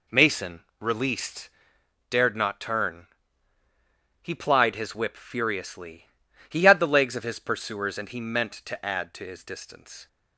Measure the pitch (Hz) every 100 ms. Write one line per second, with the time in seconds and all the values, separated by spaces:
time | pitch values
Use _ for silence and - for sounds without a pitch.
0 | _ 120 151 - 90 85 _ _ 110 110
1 | 135 113 - - - _ _ _ _ _
2 | _ 123 123 107 101 - - 113 98 85
3 | 85 _ _ _ _ _ _ _ _ _
4 | _ _ - 156 - 135 117 107 110 107
5 | 110 - - 120 113 98 90 - 87 82
6 | _ _ _ _ - 156 190 190 160 143
7 | 131 117 117 110 - 113 - 104 101 98
8 | 101 120 113 117 113 - - - 101 95
9 | 85 - 92 90 - 95 - - - -
10 | - _ _